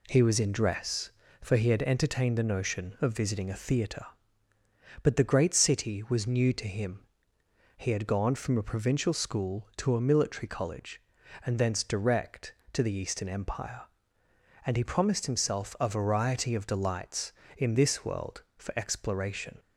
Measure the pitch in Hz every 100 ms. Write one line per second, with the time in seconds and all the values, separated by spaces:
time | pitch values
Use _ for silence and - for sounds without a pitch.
0 | - 127 117 107 104 101 104 80 - -
1 | - _ _ _ - 123 117 110 135 127
2 | 147 - 123 117 113 95 92 - 90 -
3 | 135 110 104 104 95 98 - 127 104 -
4 | - _ _ _ _ _ _ _ - -
5 | 151 127 120 135 170 - - 135 117 101
6 | 110 120 104 123 127 123 107 95 98 95
7 | _ _ _ _ _ _ _ _ - 107
8 | 104 101 110 135 - 120 104 117 117 143
9 | - 156 - 107 95 98 - - - 117
10 | 123 151 - - - - 90 80 - -
11 | _ _ - - - 117 117 107 - 104
12 | 110 117 - - - - - - 113 98
13 | 92 - 95 98 98 - - 120 - _
14 | _ _ _ _ _ - - 120 120 -
15 | 202 190 - 120 - 101 101 - 117 107
16 | 101 107 120 127 120 113 98 98 95 90
17 | 92 - - _ - - 123 110 143 -
18 | - - - - _ _ - - - -
19 | - 95 98 101 - - _